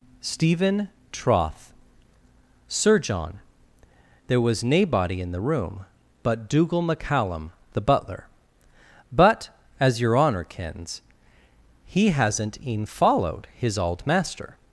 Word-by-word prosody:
Stephen. 190 +9 +1 0.2
Troth, - - 0 1.0
Sir 215 +1 +5
John, - - -5 0.9
there 125 -2 +2
was 115 -1 +1
naebody 100 - +2
in 90 -1 -7
the 90 - -6
room 100 -8 -3 0.4
but 115 -1 -2
Dougal 170 +6 +2
MacCallum, 110 - -2 0.2
the - - -2
butler. - - 0 0.8
But, - - +5 0.3
as 130 -3 +4
your 120 +1 +3
honour 145 - +3
kens, 85 +2 -11 0.9
he 200 +4 +3
hasn't 105 - 0
e'en 105 -3 -4
followed - - +1
his 110 -4 -3
auld 85 +1 -3
master. 165 +2 -2
120 Hz, 110 wpm, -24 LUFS, 100-160 Hz, 1.0 s, Sir